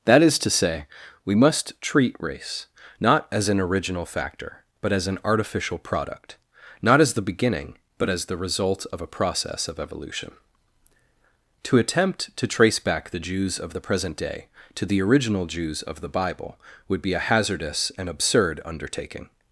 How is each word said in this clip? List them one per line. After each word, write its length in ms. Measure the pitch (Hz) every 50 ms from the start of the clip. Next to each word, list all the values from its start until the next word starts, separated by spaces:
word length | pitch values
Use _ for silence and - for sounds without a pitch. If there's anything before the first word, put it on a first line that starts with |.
| _
That 180 | 110 117 139 -
is 160 | 160 143 -
to 100 | - 104
say, 360 | - - 98 87 80 80 76 _ - - - - - _ _
we 100 | - 101
must 380 | 107 131 156 156 - - - - _
treat 340 | - - - 151 127 117 - -
race, 480 | - 78 - - - - - - - _ _ - - - - _
not 280 | - 113 143 156 - _
as 180 | - 107 101 101
an 100 | 101 98
original 460 | 92 87 95 98 87 90 92 87 85
factor, 580 | - - 87 - - - - - - - - _ _ _ _
but 100 | - 104
as 160 | 101 95 82
an 100 | 98 95 - -
artificial 540 | 101 110 107 107 - - 95 - - 87
product, 580 | 82 _ - - 82 69 - - - _ - - _ _ _ _ - - - - _
not 200 | - 110 127 143
as 120 | 160 139 -
the 80 | 127
beginning, 560 | 98 - 87 - 123 123 101 73 69 - - _ _ _ _
but 120 | _ 98 92
as 160 | 92 87 -
the 120 | - 92
result 480 | 85 92 90 - - 98 95 98 - - -
of 100 | - 87
a 60 | 85
process 600 | - - - 101 90 82 - - - - - -
of 120 | - 80 -
evolution. 520 | 73 71 76 73 73 - - - - 50 - _ _ _ _ _ _ _ _ _ _ _ _ _ _ _ _ _ _ _ _ _ _ _ _ _ -
To 140 | - 135
attempt 580 | 120 110 - - 165 190 190 - - - - _
to 100 | - -
trace 320 | 110 - - 113 110 - -
back 300 | _ 98 85 80 - -
the 100 | - 87
Jews 400 | 82 87 92 95 98 95 90 -
of 140 | 80 85 -
the 80 | -
present 340 | - - 104 92 90 90 78
day 320 | - 87 71 - - - _ _ - - _ _
to 100 | - -
the 160 | 90 101 98
original 460 | 95 101 127 147 127 113 104 95 90
Jews 340 | 82 80 85 82 78 78 -
of 200 | - - 78 -
the 80 | 85 80
Bible 500 | - 92 92 90 76 - - - - _ - - - - _
would 140 | - 95 92
be 120 | - 95 87
a 120 | 73 -
hazardous 680 | - 117 110 101 - 98 78 78 76 80 - - - -
and 100 | - 90
absurd 540 | 87 78 - - - - 123 98 85 78 - -
undertaking. 680 | 82 82 73 73 71 - - - - - - - - _ _ _ _